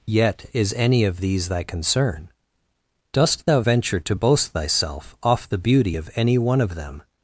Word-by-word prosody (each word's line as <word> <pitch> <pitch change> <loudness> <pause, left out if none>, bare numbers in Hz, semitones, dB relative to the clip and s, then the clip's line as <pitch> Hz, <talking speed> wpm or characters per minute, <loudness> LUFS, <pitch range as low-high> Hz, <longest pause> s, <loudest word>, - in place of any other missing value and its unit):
Yet 110 -2 0
is 110 -4 0
any 120 0 +2
of 95 -3 -2
these 95 -1 -2
thy 90 -2 -4
concern? 85 - -1 0.8
Dost - - +2
thou 150 -6 +4
venture 120 -5 +1
to 105 - -3
boast 130 +9 +2
thyself 80 -3 -2
off 120 0 +1
the 100 - -3
beauty 115 -4 +2
of 80 0 -9
any 120 +2 +2
one 125 +2 +2
of 95 -8 -2
them? 75 -3 -12
110 Hz, 175 wpm, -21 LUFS, 90-120 Hz, 0.8 s, thou